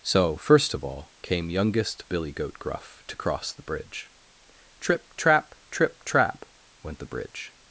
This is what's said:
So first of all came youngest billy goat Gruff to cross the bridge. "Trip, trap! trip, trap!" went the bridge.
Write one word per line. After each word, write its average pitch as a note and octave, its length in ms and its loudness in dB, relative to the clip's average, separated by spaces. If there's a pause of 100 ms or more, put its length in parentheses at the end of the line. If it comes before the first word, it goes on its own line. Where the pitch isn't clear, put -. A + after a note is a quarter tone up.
So F2 340 2
first - 380 4
of C2+ 100 -6
all C#2 280 -10 (100)
came E2+ 280 -2
youngest F#2+ 600 -2
billy E2 220 -2
goat D2 280 -8
Gruff - 480 -10
to - 80 -12
cross - 360 -4
the - 100 -16
bridge. - 500 -10 (680)
"Trip, - 360 -2
trap! - 400 4 (140)
trip, - 340 0
trap!" - 420 2 (360)
went D#2 180 -10
the C#2 60 -8
bridge. - 480 -10 (160)